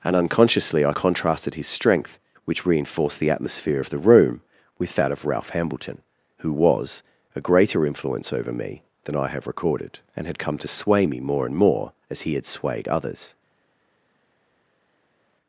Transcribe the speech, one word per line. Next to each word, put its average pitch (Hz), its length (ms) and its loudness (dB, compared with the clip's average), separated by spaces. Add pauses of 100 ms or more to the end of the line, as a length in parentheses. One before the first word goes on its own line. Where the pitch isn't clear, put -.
And 87 120 2
unconsciously 87 680 4
I 73 80 2
contrasted 85 640 -2
his 78 120 -8
strength, - 520 0 (260)
which - 200 -4
reinforced 76 540 0
the 76 120 0
atmosphere 71 500 -2
of 65 100 -8
the 73 80 -4
room, 85 440 6 (360)
with 90 160 -6
that 69 180 0
of 71 120 -8
Ralph 64 260 -2
Hambleton, 82 520 -6 (360)
who 80 140 -4
was, 71 500 2 (320)
a - 60 -6
greater 90 440 4
influence 67 480 -4
over 60 200 -4
me 53 300 -8 (220)
than 73 120 -6
I 69 120 -2
have 67 180 -8
recorded, 64 520 -4 (160)
and 78 120 -8
had 85 120 -8
come 73 200 -4
to 67 80 -10
sway 101 400 2
me 65 120 -4
more 67 280 -2
and 69 100 -6
more, 67 360 2 (180)
as 69 120 -8
he 78 120 -4
had 67 120 -4
swayed 60 420 -6
others. - 460 -6 (2250)